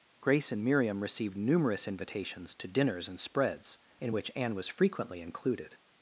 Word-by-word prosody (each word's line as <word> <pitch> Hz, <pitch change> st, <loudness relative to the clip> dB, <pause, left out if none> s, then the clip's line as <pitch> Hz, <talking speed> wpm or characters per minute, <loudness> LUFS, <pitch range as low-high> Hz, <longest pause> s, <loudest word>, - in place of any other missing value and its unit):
Grace 140 Hz, +1 st, +3 dB
and 105 Hz, -, -2 dB
Miriam 120 Hz, -7 st, +4 dB
received 100 Hz, -1 st, -2 dB
numerous 120 Hz, -, +3 dB
invitations 95 Hz, -3 st, -6 dB
to -, -, -8 dB
dinners 90 Hz, -4 st, +2 dB
and 90 Hz, -1 st, -11 dB
spreads, -, -, 0 dB, 0.2 s
in 120 Hz, -3 st, -3 dB
which 105 Hz, -2 st, -1 dB
Anne 120 Hz, -4 st, 0 dB
was 95 Hz, -2 st, -4 dB
frequently 185 Hz, -, +1 dB
included. 85 Hz, 0 st, -4 dB
110 Hz, 160 wpm, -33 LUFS, 95-135 Hz, 0.2 s, Miriam